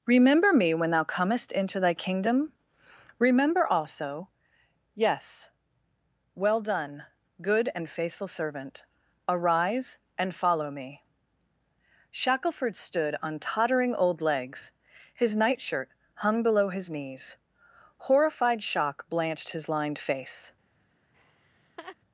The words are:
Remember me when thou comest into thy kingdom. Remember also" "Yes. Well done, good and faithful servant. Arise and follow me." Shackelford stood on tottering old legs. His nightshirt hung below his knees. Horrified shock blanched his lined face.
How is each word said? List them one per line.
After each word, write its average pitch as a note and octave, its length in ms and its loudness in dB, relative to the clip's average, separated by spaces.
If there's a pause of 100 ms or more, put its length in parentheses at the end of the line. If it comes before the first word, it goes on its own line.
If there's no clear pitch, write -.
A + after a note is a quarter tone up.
Remember C4+ 440 6
me F#3 220 4
when E3 160 0
thou E3 140 2
comest F#3+ 480 -2
into G3 280 -2
thy F3+ 140 4
kingdom. A3 600 0 (680)
Remember C#4 480 4
also" D#3 640 -2 (680)
"Yes. - 560 -2 (840)
Well G#3+ 280 0
done, D3+ 440 -4 (340)
good G#3+ 360 0
and E3 120 -6
faithful E3+ 400 -6
servant. D3 560 -8 (460)
Arise F3+ 720 0 (180)
and F#3 160 -2
follow D#3+ 380 0
me." C#3 320 -12 (1040)
Shackelford C4 680 -2
stood D3+ 460 -2
on D#3 160 -4
tottering B3 560 0
old F3 280 0
legs. C#3+ 500 -2 (420)
His A3 240 0
nightshirt G#3+ 540 -2 (240)
hung G#3+ 260 0
below G#3 280 4
his F3+ 200 -6
knees. C#3 480 -8 (600)
Horrified C4 640 2
shock D3 440 -2
blanched D#3+ 420 -2
his D#3 200 -8
lined D3+ 300 -2
face. - 520 -4 (1600)